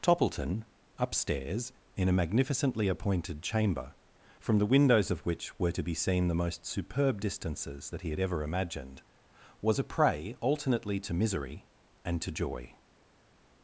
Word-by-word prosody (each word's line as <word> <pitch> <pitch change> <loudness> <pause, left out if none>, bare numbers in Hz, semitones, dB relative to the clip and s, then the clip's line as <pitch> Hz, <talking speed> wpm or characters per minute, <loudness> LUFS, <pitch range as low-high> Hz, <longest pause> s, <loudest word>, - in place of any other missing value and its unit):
Toppleton, 115 - +2 0.3
upstairs 90 - -1 0.2
in 95 -1 +2
a - - +4
magnificently 115 - +2
appointed 85 -5 -1
chamber, 105 - 0 0.5
from 110 - +2
the 105 +2 +2
windows 130 -8 +7
of - - -3
which 85 -1 -4
were 85 -1 +1
to 90 - -2
be 85 +2 -3
seen 90 +2 +2
the 85 0 +1
most 85 0 -3
superb 100 +7 0
distances 75 -8 -4
that - - -7
he - - -4
had 75 - -3
ever 90 -5 0
imagined, 75 -5 -4 0.6
was - - +2
a - - +2
prey 95 - +1
alternately 120 -7 +1
to 95 -3 -4
misery 95 -9 -1 0.4
and 85 -1 -2
to - - -3
joy. 60 0 -5
95 Hz, 150 wpm, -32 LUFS, 85-110 Hz, 0.6 s, windows